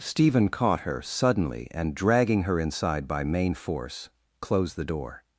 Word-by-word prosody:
Stephen 130 -10 +4
caught - - +1
her - - -5
suddenly 85 - 0
and 80 -2 -4
dragging 110 +3 +3
her 90 -2 0
inside 75 -2 -2
by 75 0 -3
main 90 +5 0
force 60 -5 -8 0.3
closed 95 -5 -1
the - - -5
door. 75 -7 -7
85 Hz, 155 wpm, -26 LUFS, 75-105 Hz, 0.3 s, Stephen